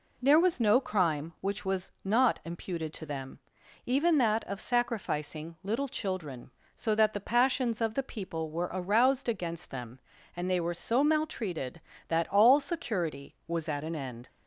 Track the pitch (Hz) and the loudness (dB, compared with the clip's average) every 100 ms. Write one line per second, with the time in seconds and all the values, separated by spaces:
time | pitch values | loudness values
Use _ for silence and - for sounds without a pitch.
0 | _ _ 254 311 359 - 220 240 - 214 | _ _ 4 6 4 2 4 4 2 2
1 | 170 147 160 - 196 202 190 190 - _ | 2 0 -6 -4 -4 -2 -2 -2 -4 _
2 | 190 220 247 160 170 170 - 170 156 - | -2 2 2 0 -6 -8 -4 -4 -4 -6
3 | 147 139 135 135 _ _ - - - 262 | -6 -6 -6 -12 _ _ -20 -14 -2 2
4 | 330 302 226 220 - 196 - 240 240 - | 4 4 4 0 -4 -8 0 0 0 -6
5 | - 151 151 156 160 165 190 240 277 - | -2 -4 -2 -8 -8 -8 -4 -2 -2 -4
6 | 202 185 156 123 123 _ _ _ - 214 | -4 -4 -4 -10 -12 _ _ _ -2 2
7 | 214 196 - 240 262 - 240 220 226 220 | 2 0 -2 2 2 0 -2 0 -2 -2
8 | - - 190 165 160 160 175 180 180 214 | -4 -8 -4 -4 -2 -2 -2 -4 0 4
9 | 262 262 - 214 170 170 - 131 117 127 | 4 2 -2 -2 -4 -6 -6 -8 -8 -12
10 | _ - - - 180 180 170 165 - 247 | _ -20 -14 -6 0 0 0 -4 -2 2
11 | 294 311 311 - 208 160 131 - - - | 2 2 -2 -4 -4 -2 -6 -8 -20 -20
12 | - 165 - 202 226 285 - 330 - 196 | -2 -2 2 6 8 6 2 -6 -2 -2
13 | 165 139 139 _ - 170 160 143 156 165 | -2 -4 -12 _ -4 -2 -2 -4 -2 -4
14 | 131 117 123 _ | -4 -8 -14 _